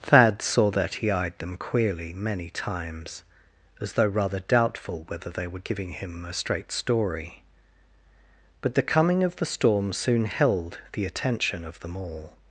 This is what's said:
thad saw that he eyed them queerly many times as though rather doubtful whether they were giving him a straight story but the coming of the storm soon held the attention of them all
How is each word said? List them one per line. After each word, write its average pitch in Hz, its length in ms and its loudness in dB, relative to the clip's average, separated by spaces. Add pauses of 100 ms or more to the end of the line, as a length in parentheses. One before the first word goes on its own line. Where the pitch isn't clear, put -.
thad 117 380 8
saw 107 300 4
that 95 240 0
he 107 160 -2
eyed 90 280 -2
them 87 180 -8
queerly 87 560 -2
many 95 360 -6
times 82 720 -8 (560)
as 104 140 -8
though 110 140 4
rather 98 320 0
doubtful 113 680 0
whether 85 220 -8
they 90 180 -6
were 90 120 -10
giving 92 320 -6
him 87 340 -10
a 87 80 -10
straight - 380 -4
story 90 720 -2 (1160)
but 123 140 -2
the 143 60 6
coming 180 420 4
of 180 140 0
the 170 80 0
storm 101 480 2
soon 117 320 2
held 95 540 0 (140)
the 104 120 -2
attention 95 580 -2
of 82 160 -12
them 87 160 -8
all 80 380 -8 (160)